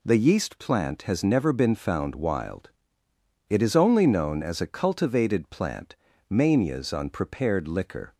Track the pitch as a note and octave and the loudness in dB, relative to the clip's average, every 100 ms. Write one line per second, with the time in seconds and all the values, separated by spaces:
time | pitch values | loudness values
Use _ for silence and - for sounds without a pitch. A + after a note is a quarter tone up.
0 | - A2+ B2+ G#3 - - - A#2 C#2+ D2+ | 2 4 4 2 0 -10 -4 -2 -2 -6
1 | - F2+ G2+ B2+ D3+ B2+ A#2+ A2 - E2 | -6 0 2 2 0 2 0 0 -2 -4
2 | C#2+ C2+ D#2+ C#2+ G1+ G1+ - _ _ _ | -4 -4 -4 -4 -6 -14 -20 _ _ _
3 | _ _ _ _ _ G#2 A2 D#3+ G3+ A#3 | _ _ _ _ _ 0 4 4 4 6
4 | F3 F#2+ D2+ D2+ D2+ E2+ F2 - F#3 F#3 | 4 4 0 -4 -6 -6 -8 -2 -4 -2
5 | D3+ A#2+ A2+ G2 D2+ - E2 G#1 - - | -2 0 0 -2 -4 -8 -6 -6 -16 -20
6 | _ _ _ G2+ D3+ D3 E2+ C2 C#2 D#2 | _ _ _ 2 4 4 2 -4 -6 -6
7 | C#2+ - F#2+ - B2+ G2 D#2 F2 F2+ - | -6 -6 -8 -2 -2 -2 -2 -4 -4 -10
8 | G1+ | -12